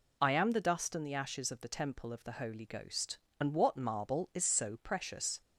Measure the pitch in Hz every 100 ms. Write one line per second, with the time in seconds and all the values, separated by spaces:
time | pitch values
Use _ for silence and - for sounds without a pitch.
0 | _ _ 143 143 214 226 175 170 - 170
1 | 147 139 139 - 127 127 - - 143 127
2 | 117 117 - 117 117 110 113 110 - -
3 | - - _ _ 143 156 254 - 123 107
4 | 104 139 - 180 - - 107 110 - 185
5 | - - - - _